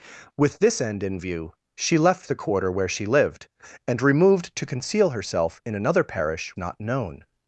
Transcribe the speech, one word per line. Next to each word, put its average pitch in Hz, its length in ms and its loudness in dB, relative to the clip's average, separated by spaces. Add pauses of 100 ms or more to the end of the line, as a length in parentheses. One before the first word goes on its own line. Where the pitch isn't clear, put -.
(340)
With 139 220 2
this 226 240 2
end 104 220 -4
in 95 160 -4
view, 85 340 -6 (220)
she - 240 0
left 170 280 2
the 143 80 -2
quarter 95 360 0
where 95 180 0
she - 160 -6
lived, 107 420 0 (400)
and 120 140 -2
removed 175 540 4
to - 100 -6
conceal 160 460 0
herself 92 520 -2
in 110 120 -6
another 147 280 0
parish 80 540 -4
not 90 220 -8
known. 104 460 -6 (220)